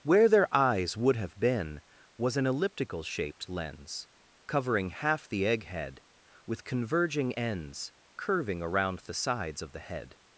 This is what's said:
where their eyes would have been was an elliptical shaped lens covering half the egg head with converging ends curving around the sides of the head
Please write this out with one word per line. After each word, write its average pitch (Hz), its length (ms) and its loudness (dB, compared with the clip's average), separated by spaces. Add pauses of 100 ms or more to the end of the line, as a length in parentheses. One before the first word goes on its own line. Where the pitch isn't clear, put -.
where 196 240 8
their 202 240 8
eyes 113 460 4
would 120 180 4
have 101 240 -6
been 98 420 0 (360)
was 117 180 0
an 135 120 2
elliptical 131 560 -2
shaped - 440 -6
lens 78 600 -8 (400)
covering 120 420 0
half 151 400 -2
the 98 160 0
egg 113 200 0
head 71 360 -8 (460)
with 110 160 -6
converging 139 720 -2
ends 92 580 -6 (240)
curving 113 460 -2
around 92 380 0
the - 140 -14
sides 92 480 -4
of 78 120 -10
the 78 60 -10
head 73 380 -10 (220)